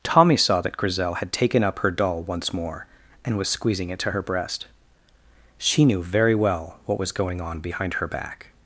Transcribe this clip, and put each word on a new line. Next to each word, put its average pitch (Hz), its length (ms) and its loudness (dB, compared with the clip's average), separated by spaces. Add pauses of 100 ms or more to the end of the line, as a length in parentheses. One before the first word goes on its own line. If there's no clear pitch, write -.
Tommy 165 320 6
saw 92 260 2
that - 160 -4
Grizel 90 380 -2
had - 160 -6
taken 120 320 2
up 98 160 -2
her 98 120 2
doll 87 320 0
once 87 300 -4
more 82 340 -6 (360)
and 113 140 -2
was 98 120 -2
squeezing 95 400 -2
it 92 100 -8
to 104 120 -2
her 98 100 -2
breast. - 460 -4 (920)
She - 280 4
knew 98 180 4
very 110 320 4
well 90 500 0
what 101 140 -2
was 95 120 -2
going 90 280 -2
on 82 200 -6
behind 85 360 -4
her 85 120 -2
back. 71 440 -10 (140)